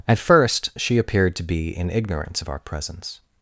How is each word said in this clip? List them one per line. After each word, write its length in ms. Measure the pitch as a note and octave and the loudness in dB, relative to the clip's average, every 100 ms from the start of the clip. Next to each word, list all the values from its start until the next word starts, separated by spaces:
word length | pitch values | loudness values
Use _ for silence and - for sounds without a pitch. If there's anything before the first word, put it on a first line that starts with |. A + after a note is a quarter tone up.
| - | 2
At 120 | A2 | 0
first 500 | - E3+ A#2+ - - - | 6 6 6 0 -6 -8
she 200 | - A#2+ | 0 0
appeared 380 | - G2+ F#2 - | 2 2 2 0
to 60 | |
be 320 | E2+ E2 D#2+ | -4 -4 -4
in 140 | - F2 | -4 -2
ignorance 540 | G2+ G#2+ D#2 D#2 - | -2 -2 -4 -4 -8
of 80 | - | -6
our 100 | C#2 | -10
presence. 640 | - D2+ - E2 - - _ _ | -8 -8 -8 -10 -14 -16 _ _